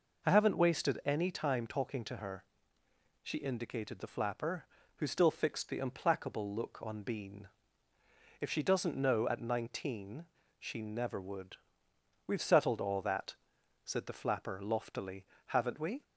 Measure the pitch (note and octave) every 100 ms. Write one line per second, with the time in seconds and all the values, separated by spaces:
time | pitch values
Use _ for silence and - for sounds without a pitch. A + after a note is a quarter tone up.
0 | _ _ D#3 G3 G#3 E3 E3+ E3 - A#2+
1 | - D3 F3+ - D3+ B2+ A2+ C#3+ C3 B2+
2 | A2+ A2 G2+ F#2+ _ _ _ _ _ _
3 | _ _ - D3+ C#3+ A#2+ A#2 A#2+ G#2+ G2+
4 | A2+ - G#2 F#2+ D3+ F3+ - _ _ _
5 | C#3+ - E3+ - D#3 - - B2+ C3 -
6 | E3+ D#3+ B2 A2 G#2 G#2 A#2 - A2+ G#2+
7 | G2+ A2 G2 G2 F#2+ _ _ _ _ _
8 | _ _ - - D3 - C#3 F#3 F3 C3
9 | C3+ A2+ A#2 A#2 A#2+ A#2+ A#2 - D3 A2
10 | G2 B2 E3+ _ _ _ - A#2 G#2+ A2
11 | A#2+ G2+ F#2+ G2 F#2 - _ _ _ _
12 | _ _ - G3+ - E3 C#3 A2 G2+ G2
13 | G2 F#2+ - - _ _ _ _ - B2
14 | - - B2 G#2 - F#2+ G2+ A2+ - -
15 | F#2+ F#2+ - - - C3 A#2+ C#3+ D#3+ C4+
16 | _